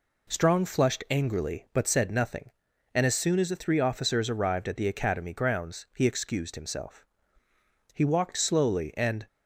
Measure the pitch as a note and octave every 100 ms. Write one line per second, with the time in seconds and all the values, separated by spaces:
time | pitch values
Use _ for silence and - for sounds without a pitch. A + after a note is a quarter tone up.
0 | _ _ _ - E3 F3+ F#3 - C3 -
1 | - C#3 C3+ G2 D2+ E2 _ C3 - C3+
2 | G2 A#2 A#2+ - - _ _ _ _ B2
3 | B2+ - E3+ F#3 F3 F3+ - D#3+ B2+ B2
4 | C3+ A#2+ A2+ A2 F#2+ F#2 F#2+ F2+ G2+ -
5 | A#2 F2 F2 E2 B2+ G2+ E2+ - - -
6 | B2+ - - G#2 E2 - D#2 C#2+ A1 -
7 | _ _ _ _ _ _ _ _ _ -
8 | D3 E3 F3+ - - D#3+ C3 F#2 D#2 -
9 | A#2 A2 - _